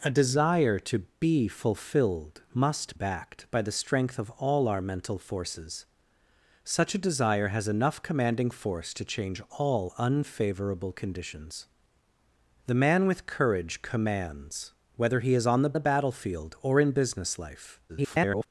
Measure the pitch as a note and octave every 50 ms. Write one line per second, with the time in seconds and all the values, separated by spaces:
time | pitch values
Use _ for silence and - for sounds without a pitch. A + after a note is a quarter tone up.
0 | - D3+ B2 C#3+ C#3 B2 B2+ D3 D3 D#3+ F3 E3+ D3+ A#2 G#2 F#2 - - - G#2+
1 | F2+ _ _ _ E3 E3 E3 D3 A#2 G2 - - - A#2+ G2+ - - - - D3+
2 | B2+ G2+ F2+ D#2+ D2+ D#2 _ - - _ - A#2 C3+ D3 D3 - - - - -
3 | G2+ G2 F#2+ E2 - _ - - - _ - A#2 G2+ G#2 G2+ - - - D3 C3
4 | B2+ B2 - - G#2+ G#2 - - C3+ C3+ C#3+ D3 C3+ A2+ G2+ F#2+ F#2 F#2+ F#2+ F2+
5 | - - G#2 F2+ - - G#2+ F#2+ F2 - - F2 D#2+ E2 - - - _ _ _
6 | _ _ _ _ _ _ _ _ _ _ _ _ _ - - - E3+ - - G3+
7 | F3 F#3+ D#3 B2+ B2 A2 G#2 G2+ G#2 G2 G2+ A2+ G2 G#2+ G#2 G#2 B2 D3+ - -
8 | - - E3+ C#3 A#2+ A#2 A#2 A#2 B2 A#2+ - - - G#2 F2+ E2 D#2+ - - -
9 | G2+ - - - G2+ F#2+ F#2 G2+ G#2+ _ - - D3 C#3+ C3 A2 F#2 F2+ - -
10 | A#2+ B2 C#3 D3 D3 - - - A2+ G2+ F#2+ F#2 G2+ G2+ G2 F2 G2 F#2+ F2+ -
11 | - G2+ F2 F2 E2+ - - D#2 D#2 E2 - - - _ _ _ _ _ _ _
12 | _ _ _ _ _ _ _ _ _ _ _ _ _ - A#2+ B2 C3+ D3 E3+ F#3
13 | F#3+ F#3+ F3+ - - - - - C#3+ A#2+ G2+ F2+ E2+ E2+ - - - - - A2+
14 | A2 G#2+ G#2 G2 F2+ E2 D2 C#2+ C#2+ C#2+ - - - - _ _ _ _ _ -
15 | A#2 A#2 B2+ B2 A#2 C3 B2+ B2 A2 A#2+ A#2+ B2+ C#3 C#3 C3 D#3 C#3+ D3 C#3 C#3+
16 | C#3+ C3 B2 - - G2+ F2+ D#2+ D#2 D#2+ - - - C3+ C3 C#3+ D3 C#3+ C3 C#3+
17 | C3+ A#2 - G2+ F2+ - - - E2 D2+ - - - - - _ _ _ - -
18 | C#3+ - - D#3 F3+ G3 G3 G#3 A3+ _